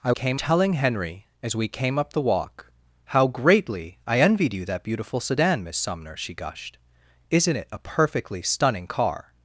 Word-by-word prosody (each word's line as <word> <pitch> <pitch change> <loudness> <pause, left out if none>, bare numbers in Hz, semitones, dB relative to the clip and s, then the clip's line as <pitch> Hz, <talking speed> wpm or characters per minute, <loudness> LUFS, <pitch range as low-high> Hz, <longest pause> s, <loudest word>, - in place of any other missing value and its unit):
"I 125 - +2
came 130 +2 0
telling 170 +7 +2
Henry 105 - -2 0.2
as 115 -1 -3
we 110 -1 -1
came 130 +4 -2
up 145 0 -2
the 155 - +1
walk 120 - -2 0.4
how 130 0 +4
greatly 120 - +2
I 120 +1 +2
envied 185 - +5
you 95 -2 -6
that 90 -2 -5
beautiful 110 +2 -4
sedan, 155 - +1
Miss 85 0 -4
Sumner," 80 -2 -4
she - - -7
gushed. - - -10 0.5
"Isn't 165 0 +4
it - - -7
a - - -9
perfectly 150 - -1
stunning 110 -4 +1
car?" - - -3
125 Hz, 180 wpm, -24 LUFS, 95-150 Hz, 0.5 s, envied